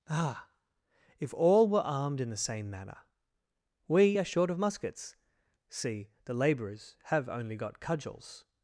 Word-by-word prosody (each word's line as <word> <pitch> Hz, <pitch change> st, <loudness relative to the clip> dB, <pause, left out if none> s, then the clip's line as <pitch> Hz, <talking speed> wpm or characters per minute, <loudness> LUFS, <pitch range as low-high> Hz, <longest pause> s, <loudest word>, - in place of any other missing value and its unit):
Ah! 155 Hz, -5 st, -3 dB, 0.7 s
if -, -, -6 dB
all 200 Hz, +7 st, +7 dB
were 205 Hz, 0 st, +3 dB
armed 140 Hz, -1 st, -3 dB
in 125 Hz, -3 st, -4 dB
the 110 Hz, -, -9 dB
same 110 Hz, -2 st, -3 dB
manner! 95 Hz, -1 st, -13 dB, 0.9 s
We 200 Hz, +5 st, +6 dB
are 195 Hz, -, +1 dB
short 175 Hz, +1 st, +1 dB
of 175 Hz, -, -3 dB
muskets. 205 Hz, 0 st, -4 dB, 0.5 s
See, 105 Hz, -2 st, -6 dB, 0.2 s
the 125 Hz, -, -7 dB
labourers 120 Hz, -6 st, -1 dB
have 150 Hz, -5 st, 0 dB
only 115 Hz, -2 st, -7 dB
got 105 Hz, -1 st, -9 dB
cudgels!" 165 Hz, -3 st, -7 dB
140 Hz, 145 wpm, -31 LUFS, 110-175 Hz, 0.9 s, all